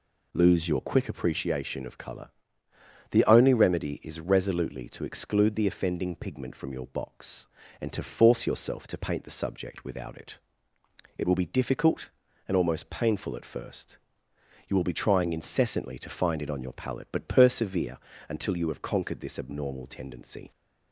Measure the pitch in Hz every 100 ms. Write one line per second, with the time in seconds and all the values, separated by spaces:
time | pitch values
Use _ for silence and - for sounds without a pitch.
0 | _ _ _ - 87 85 82 69 - 135
1 | - - 90 78 85 73 71 69 64 -
2 | - 55 - _ _ _ _ _ - -
3 | _ 107 113 117 131 120 98 85 71 71
4 | - 78 82 95 95 87 82 65 60 -
5 | 78 - - 104 104 107 101 - 92 90
6 | 90 87 104 71 65 - 67 65 64 -
7 | - _ - - - _ - - 73 -
8 | 71 - 113 120 - 65 - 57 - -
9 | - 87 - - 62 57 60 - - 62
10 | 57 - - - _ _ _ _ _ -
11 | _ - 90 87 90 127 123 135 160 -
12 | - _ _ _ - 95 85 78 - -
13 | 117 104 - 62 - - 57 - - -
14 | _ _ _ _ _ - _ 98 90 82
15 | - 95 87 82 - - 120 - - 65
16 | - - 87 80 71 71 64 - 67 60
17 | - - - - 127 - 101 95 64 64
18 | _ - - 76 - 87 82 73 - 101
19 | 87 71 69 - 65 73 69 65 65 -
20 | 67 60 50 55 50 _ _ _ _